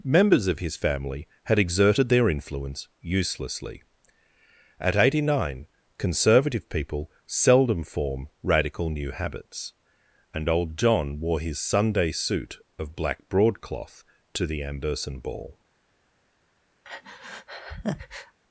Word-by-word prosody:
Members 165 - +5
of 90 -5 +1
his 80 -1 -5
family 70 -1 -3 0.2
had 110 -1 +3
exerted 100 +6 +4
their 125 -2 +6
influence 70 -4 -5
uselessly, 90 +1 -3 1.0
at - - 0
eighty 135 +4 +5
nine 80 - -1 0.3
conservative 85 - +4
people 75 +1 -5 0.2
seldom 125 -9 +5
form 70 -1 -5
radical 85 -1 +1
new 75 -3 -5
habits, - - -8 0.6
and 80 +1 -3
old 80 -1 0
John 80 -9 +2
wore 80 0 -1
his 80 -2 -5
"Sunday 100 -5 +2
suit" - - -3 0.2
of 80 0 -8
black - - -4
broadcloth 105 +3 -1 0.3
to - - -1
the 80 -2 -5
Amberson 70 -1 -5
ball. - - -10
80 Hz, 105 wpm, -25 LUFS, 75-105 Hz, 1.0 s, their